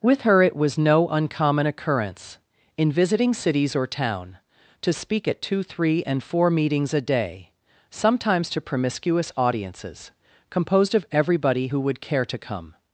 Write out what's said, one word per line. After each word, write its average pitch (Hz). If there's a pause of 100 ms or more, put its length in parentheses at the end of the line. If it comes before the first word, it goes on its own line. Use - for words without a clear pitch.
With 262
her 196
it 185
was 147
no 156
uncommon 147
occurrence, 127 (360)
in 156
visiting 202
cities 147
or 131
town, 95 (440)
to -
speak -
at -
two, 196
three, 165
and 135
four 175
meetings 151
a 147
day; 101 (380)
sometimes 214
to 156
promiscuous 151
audiences 101 (380)
composed 196
of 202
everybody 147
who 135
would 135
care 131
to 123
come. 85 (180)